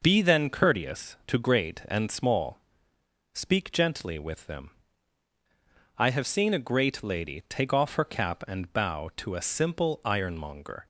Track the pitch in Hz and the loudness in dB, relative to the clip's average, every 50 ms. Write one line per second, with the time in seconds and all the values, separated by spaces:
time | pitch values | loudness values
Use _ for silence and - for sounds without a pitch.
0 | - 175 190 220 196 175 165 151 151 139 - - - 180 135 95 76 65 73 - | 6 6 6 6 6 6 6 6 4 0 2 4 4 4 4 2 -2 -6 -8 -10
1 | - - - _ _ - - 120 113 127 127 110 85 80 - - - - - 107 | -12 -16 -18 _ _ 0 0 2 4 4 4 4 2 -2 -8 -12 -8 -4 -2 -2
2 | 110 104 - - - 127 117 92 78 62 - _ _ _ _ _ _ _ _ _ | -2 -2 -4 -2 0 2 2 2 0 -4 -10 _ _ _ _ _ _ _ _ _
3 | _ _ _ _ _ _ _ - - _ 185 190 - - - - 170 165 156 - | _ _ _ _ _ _ _ -12 0 _ 0 0 0 -2 0 0 0 0 0 -4
4 | - 92 82 76 73 80 80 - - - 80 69 - - _ _ _ _ _ _ | -6 -6 -6 -6 -6 -8 -8 -8 -10 -12 -10 -10 -12 -16 _ _ _ _ _ _
5 | _ _ _ _ _ _ _ _ _ _ _ _ _ _ _ _ _ _ _ - | _ _ _ _ _ _ _ _ _ _ _ _ _ _ _ _ _ _ _ 2
6 | 113 127 123 139 131 - - 196 202 214 208 156 117 - 120 131 135 139 - - | 2 2 2 0 -4 -2 0 0 2 2 0 -2 -2 0 2 2 2 2 -2 -4
7 | - 104 90 82 82 76 69 80 - _ - - 135 131 - 139 147 - - - | -4 -2 -2 -2 -2 -6 -8 -12 -12 _ -2 -2 0 2 2 2 2 2 0 -2
8 | 156 - - - 104 87 87 - - - 95 95 90 85 _ 110 107 90 80 76 | -2 -2 -2 -2 -2 -2 -2 -6 -8 -6 -6 -6 -6 -2 _ 0 0 0 -2 -4
9 | 78 78 _ - - 104 92 87 - - - - 156 170 165 - 170 160 151 - | -6 -8 _ -8 -8 -6 -6 -4 -6 -6 -2 -2 -2 -2 0 -2 -2 -2 -2 -4
10 | - - 101 101 95 90 85 80 78 73 73 73 71 - - - - | -2 -2 0 0 0 -2 -4 -6 -8 -10 -10 -12 -12 -12 -14 -12 -12